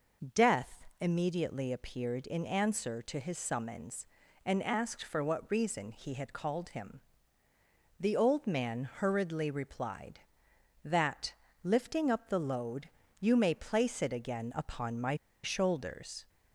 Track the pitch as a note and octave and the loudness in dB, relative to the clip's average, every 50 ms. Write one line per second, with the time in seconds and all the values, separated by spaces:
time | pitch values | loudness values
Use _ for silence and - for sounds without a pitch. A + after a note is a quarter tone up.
0 | _ _ _ _ D3+ C3 _ - A3+ B3 F#3+ B2+ - - - - - - - _ | _ _ _ _ -12 -2 _ 6 8 8 6 4 0 -6 -14 -18 -18 -20 -8 _
1 | F3+ F3 E3+ F3 F3 F3+ E3+ F3+ D#3+ - - C3 C3+ B2+ B2 A#2 - - - B2+ | 0 2 2 4 2 2 2 0 -2 -2 -2 -2 -2 -2 -2 -4 -6 -8 -6 -4
2 | A#2+ A#2+ A#2+ C3 C3 - - E3 E3+ A#2 F3+ G3 G#3 A3 G#3+ - - B2+ A2+ A#2 | -2 -2 -2 -4 -4 -4 -4 -4 -2 0 0 2 2 2 0 -2 -4 -4 -6 -6
3 | - - - D3 B2 E3+ F3 - - - C#3+ A#2+ A2+ A#2 A2+ - - B2+ - - | -8 -6 -6 -6 -4 -4 -6 -6 -4 -2 -2 -2 -2 -4 -8 -10 -12 -12 -12 -12
4 | - - _ _ _ _ _ _ _ F#3+ F#3+ G3 - E3+ G#3 G#3+ A#3 A3+ - - | -14 -16 _ _ _ _ _ _ _ 0 0 0 2 0 0 0 0 -2 -6 -10
5 | - - - D#3 C#3+ D3+ D#3+ D#3+ - - G3+ A3 A3+ G3+ - - G2 G#2+ A2 - | -10 -4 -2 0 2 2 0 -2 -2 -2 0 0 2 0 -2 -6 -8 -10 -12 -10
6 | - D3 C3+ B2+ C#3 - - - - D3+ C#3+ F3 F3 - - A#2 G2+ - - C3+ | -8 -8 -6 -6 -6 -8 -8 -4 -4 -2 -2 -4 -6 -6 -8 -10 -10 -10 -14 -18
7 | _ _ _ _ _ _ _ _ _ _ _ _ _ _ _ _ _ _ _ _ | _ _ _ _ _ _ _ _ _ _ _ _ _ _ _ _ _ _ _ _
8 | E3+ G#3 G#3 D#3 A3 B3 C#4+ D4 - G#3+ E3 C3+ B2 A#2 A2+ A#2+ C3 B2+ - - | 0 2 4 6 6 6 4 4 2 0 0 2 0 0 -2 -2 -4 -6 -4 0
9 | G#3 G3 G3 G3+ G3 E3 D#3+ D#3+ D#3 D3+ C#3 C#3+ C3+ - - - C3 A2+ F#2+ - | 0 2 2 2 0 0 0 0 0 0 0 -2 -4 -6 -4 -4 -4 -4 -4 -8
10 | - - - - - _ _ _ _ _ _ _ _ _ _ _ - D3 E3 E3+ | -12 -16 -16 -18 -20 _ _ _ _ _ _ _ _ _ _ _ -4 2 4 4
11 | D#3 C#3+ - - - - - _ _ _ _ _ - F3 G#3 B3 B3 - - D#4+ | 4 2 0 -4 -10 -10 -10 _ _ _ _ _ 0 2 2 2 2 0 -2 2
12 | D#4 C#4 A3+ C#4 - - G3+ F3+ D#3 C3+ C3+ B2 B2 A#2 A#2 C#3+ - - _ _ | 2 2 2 2 0 0 0 0 2 0 0 -2 -2 -4 -6 -6 -8 -10 _ _
13 | _ _ _ _ F#3 A3 B3 A#3+ A3 F3 D3+ - - - - G#3+ B3 A#3 - - | _ _ _ _ 4 6 6 8 6 4 2 0 -4 0 2 2 2 2 2 -2
14 | E3+ B2+ B2 A#2+ A#2 C3 A#2+ A2+ A2+ A#2 - D3+ - - - - B2 A#2 A#2 A#2 | -2 -2 -2 -4 -4 -4 -4 -4 -4 -4 -4 -4 -6 -6 -6 -4 -2 -2 -2 -2
15 | B2 B2+ C#3+ D3+ _ _ _ _ - - - - F#3+ F#3 F3 C#3+ - E2 - - | 0 0 -2 -2 _ _ _ _ -8 -6 0 2 2 2 2 0 -2 -8 -10 -10
16 | - - - - - _ _ _ _ _ | -14 -12 -14 -14 -14 _ _ _ _ _